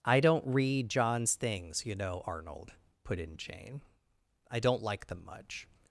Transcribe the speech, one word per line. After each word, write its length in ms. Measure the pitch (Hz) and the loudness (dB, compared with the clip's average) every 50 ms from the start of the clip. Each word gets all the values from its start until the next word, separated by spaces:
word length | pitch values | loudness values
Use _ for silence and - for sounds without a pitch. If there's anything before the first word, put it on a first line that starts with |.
| - | 4
"I 160 | 120 123 135 | 6 6 8
don't 260 | 147 160 165 156 - | 8 8 6 6 2
read 420 | 135 127 139 135 135 139 135 123 107 | 2 2 4 4 4 2 0 -2 0
John's 460 | - 131 117 117 117 120 117 117 - | 2 2 2 4 2 2 2 2 2
things, 500 | - - 117 107 92 87 82 78 - - | 2 0 -2 -2 -2 -4 -6 -8 -6 -4
you 100 | 117 101 | -4 -4
know, 280 | 98 98 92 87 90 - | -2 -2 -4 -4 -4 -6
Arnold," 480 | 92 87 80 78 78 73 - - - - - _ _ _ _ _ | -6 -6 -6 -8 -10 -12 -12 -14 -16 -20 -20 _ _ _ _ _
put 140 | - 104 87 | -6 -4 -4
in 180 | 80 80 80 | -4 -8 -10
Jane. 460 | - - - - - - 110 131 147 - _ _ _ _ _ _ _ _ _ _ _ _ _ | -12 -12 -12 -12 -14 -14 -12 -14 -14 -14 _ _ _ _ _ _ _ _ _ _ _ _ _
"I 100 | 123 120 | -4 2
don't 220 | 113 123 123 120 | 2 2 2 2
like 260 | 110 107 104 101 - | 0 -4 -4 -4 -6
them 180 | - 90 87 82 | -12 -12 -12 -12
much. 420 | 80 - - - - - - - _ _ _ _ _ | -16 -16 -16 -16 -14 -14 -14 -14 _ _ _ _ _